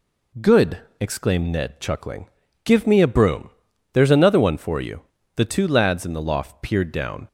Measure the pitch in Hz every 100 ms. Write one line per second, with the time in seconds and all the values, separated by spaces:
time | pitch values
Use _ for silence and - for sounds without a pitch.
0 | _ _ _ 120 139 226 92 - _ _
1 | 101 - 110 92 85 82 64 - - 76
2 | - - - _ _ _ - 226 220 208
3 | 156 120 101 65 - _ _ _ _ 131
4 | 135 143 180 196 98 78 - 76 60 52
5 | _ _ _ - 113 - 190 135 101 90
6 | 90 80 78 73 - _ - 104 85 78
7 | 64 50 -